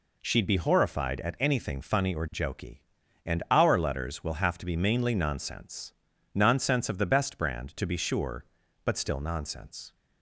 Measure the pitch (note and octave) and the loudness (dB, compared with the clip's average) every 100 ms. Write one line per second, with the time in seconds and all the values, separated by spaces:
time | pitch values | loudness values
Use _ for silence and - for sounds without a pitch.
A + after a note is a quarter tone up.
0 | _ _ - A#2+ F#2+ F#2+ G2+ F3+ A#2 - | _ _ 0 0 4 2 4 2 2 0
1 | C2 C2+ F2 - C#3 C3 - C2+ - G#2 | -2 -2 -4 -2 0 0 -2 -6 0 0
2 | F#2+ D#2+ D#2+ - D2+ C2 A#1+ - _ _ | 2 0 -4 -2 -4 -4 -12 -16 _ _
3 | _ _ - E2+ - C3 E3+ A2 D#2 C2+ | _ _ -2 -2 4 6 6 4 2 0
4 | B1+ - E2 D#2 F2+ - F2 E2 G2 A#2+ | -4 -6 -6 0 -2 -2 -2 0 2 2
5 | A#2+ A2 D#2 C#2 - G#1+ - - - _ | 0 0 0 -2 -6 -12 -14 -14 -14 _
6 | _ _ _ G2 G#2 C3 - B2+ - F#2+ | _ _ _ 2 4 4 2 0 0 -2
7 | F#2 C3+ - - D2+ A#1+ B1+ - F2 F2 | 2 2 0 -4 -4 -4 -8 -6 -2 -2
8 | - A#2 C#2 A#1 - _ _ _ - A2+ | 0 -2 -2 -6 -12 _ _ _ -4 -2
9 | - C#2+ D2+ E2 D2 - G1+ - - _ | -2 -2 -2 -4 -6 -10 -12 -16 -18 _
10 | _ _ | _ _